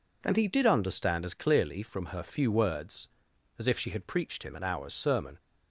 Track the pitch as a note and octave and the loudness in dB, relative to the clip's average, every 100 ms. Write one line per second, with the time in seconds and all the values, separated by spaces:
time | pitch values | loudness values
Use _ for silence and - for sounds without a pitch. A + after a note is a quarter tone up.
0 | _ _ - F#3+ G#3 C4+ B3 C3+ F#2+ - | _ _ 0 2 2 2 4 4 2 0
1 | F#2+ E2+ F2 - - D3 D#2 D#2 G#2+ G2 | 0 0 -4 -4 4 4 4 -4 -6 -6
2 | F2+ F2+ - - B2+ G#2+ G#2 D2+ D#2 - | -6 -6 -6 0 2 4 2 0 -6 -12
3 | - _ _ _ _ - A2+ - F#2+ F#2+ | -14 _ _ _ _ -2 0 0 -2 -6
4 | - F3+ - - - D2+ F#2 E2 C#2 - | -4 -4 -4 -8 -10 -6 -4 -4 -4 -2
5 | D3 A#2+ C#2 - _ _ _ | 0 0 -2 -12 _ _ _